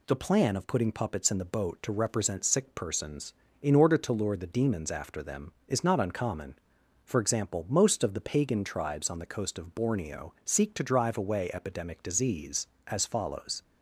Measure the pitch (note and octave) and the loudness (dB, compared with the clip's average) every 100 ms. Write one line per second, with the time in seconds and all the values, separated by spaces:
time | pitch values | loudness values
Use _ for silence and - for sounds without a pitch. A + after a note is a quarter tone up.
0 | - C3+ - G3+ C3+ G2 - B2+ A2+ - | 0 -2 4 4 4 2 0 2 2 0
1 | A2 G2 - F#2+ F2+ A2+ F#2 - - G#2 | -2 0 0 0 -2 -2 -2 -4 -4 -2
2 | A2 A2+ G2+ F#2+ - C3+ - - E2+ - | 0 2 0 0 0 0 -2 -10 -6 -4
3 | D#2 D2 - _ _ _ C#3+ C#3+ D#3+ D#3 | -6 -10 -14 _ _ _ 4 8 8 6
4 | - A2+ G#2 G2 F2 A#2+ C3+ F2 D#2 D#2 | 2 0 0 -2 -2 0 2 0 -4 -6
5 | D2+ D#2 D2 C#2+ D2+ _ - C#3 E3+ F3+ | -8 -10 -8 -10 -12 _ -4 0 2 2
6 | F#2 - A#2+ D#2 C#2 - _ _ _ _ | 0 -2 -4 -4 -8 -16 _ _ _ _
7 | _ B2+ G#2 A2+ G2 F2 E2+ D3+ G#3+ - | _ 0 2 0 -2 -6 0 4 6 4
8 | A2 G2 - D3 C#3+ A2 G2 F#2 D#2 D2 | 0 -2 -2 0 2 0 -2 -4 -4 -4
9 | - E2+ E2+ - F#2+ - E2 G#2+ A#2 G#2+ | -4 -6 -8 -6 -6 -8 -10 -4 0 0
10 | D2+ C#2 - _ - - G#3+ - C#3 C3 | -4 -10 -12 _ 0 2 2 0 2 2
11 | A#2 A2+ G2 G#2 F2+ F2+ - F#2 E2+ D#2+ | 2 -2 -2 -2 -2 -4 -6 -8 -8 -8
12 | - E2 B2+ E2+ C#2 C#2 - _ - G#2 | -2 2 2 -2 -4 -6 -8 _ -8 -4
13 | - A#2 E2+ C#2 - - _ _ | -2 -2 -4 -6 -8 -10 _ _